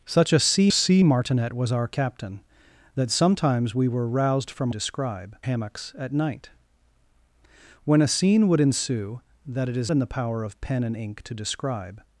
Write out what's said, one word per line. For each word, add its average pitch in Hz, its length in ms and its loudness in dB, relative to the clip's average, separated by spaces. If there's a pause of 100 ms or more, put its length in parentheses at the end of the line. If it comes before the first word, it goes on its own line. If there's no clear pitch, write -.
Such - 280 2
a 156 60 4
sea 196 320 4
sea 185 340 4
martinet 123 500 2
was 120 180 -2
our 120 160 0
Captain, 113 540 -6 (540)
that 127 160 -2
sometimes 131 640 2
we 127 140 2
were 120 200 -2
roused 135 420 0
from 123 220 -4
describe 107 720 -6
hammocks 117 580 -6
at 131 140 -8
night; 147 380 -4 (1300)
when 151 180 4
a 143 60 4
scene 208 400 4
would 165 120 4
ensue 123 600 0 (260)
that 131 220 -4
it 123 80 -6
is 123 140 -4
in 151 80 2
the 131 80 2
power 117 380 -6
of 107 200 -10
pen 127 220 -4
and 113 120 -4
ink 107 280 -10
to - 100 -12
describe. 107 680 -8 (180)